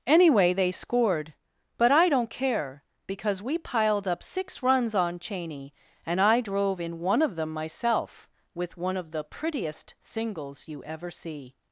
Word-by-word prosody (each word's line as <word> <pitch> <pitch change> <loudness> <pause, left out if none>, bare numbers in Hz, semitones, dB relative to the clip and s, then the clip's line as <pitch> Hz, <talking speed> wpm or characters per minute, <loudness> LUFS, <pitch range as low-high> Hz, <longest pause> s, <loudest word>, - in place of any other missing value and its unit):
Anyway 280 - +7
they 185 -1 +2
scored 185 -7 0 0.4
but 240 +2 +5
I 335 +5 +7
don't 250 -6 +2
care 155 - -2 0.2
because 195 0 -2
we 270 +9 -1
piled 215 - 0
up 175 -1 -1
six 375 -4 -6
runs 255 -3 +3
on 175 -3 +1
Cheney 165 -7 -7 0.3
and 175 +3 0
I 220 +4 +6
drove 200 -3 -1
in 170 -1 -5
one 195 - +2
of 300 - +1
them 160 -1 -3
myself 160 +9 -2 0.2
with 175 0 -5
one 185 +2 -2
of 170 -4 -6
the 155 -2 -3
prettiest 245 - -5
singles 165 -13 -6
you 150 -3 -9
ever 160 +3 -8
see. 145 -7 -9
190 Hz, 165 wpm, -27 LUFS, 165-235 Hz, 0.4 s, Anyway